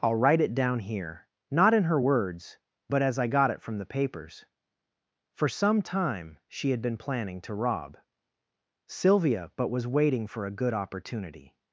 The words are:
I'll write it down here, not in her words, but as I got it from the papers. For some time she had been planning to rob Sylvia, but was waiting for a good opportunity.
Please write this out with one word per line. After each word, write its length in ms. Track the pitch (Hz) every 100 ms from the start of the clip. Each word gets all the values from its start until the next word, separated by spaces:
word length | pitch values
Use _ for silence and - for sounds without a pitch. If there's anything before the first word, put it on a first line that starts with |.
I'll 140 | 117
write 260 | 113 131 160
it 140 | 143
down 240 | 120 127 123
here, 480 | 98 107 82 85 _ _ _
not 240 | 143 202
in 100 | 226
her 180 | 170 156
words, 600 | 127 135 95 87 - - _ _ -
but 140 | 143
as 160 | 135 120
I 80 | 120
got 240 | 139 135
it 100 | 101
from 180 | - 107
the 60 |
papers. 600 | 95 135 139 - 80 - - _ _ _ _ _ _ _ _
For 160 | - 147
some 340 | - 202 220
time 560 | - 190 170 98 80 80 _
she 240 | - 139
had 100 | 123
been 160 | 120 113
planning 440 | - 127 101 90
to 120 | -
rob 420 | 104 123 98 71 - _ _ _ _ _ _ _ _ -
Sylvia, 640 | - 185 202 165 104 82
but 140 | - 113
was 180 | 123 120
waiting 400 | 139 151 127 107
for 200 | 113 101
a 40 |
good 220 | 98 127
opportunity. 880 | 110 98 92 - 117 90 73 69 _ _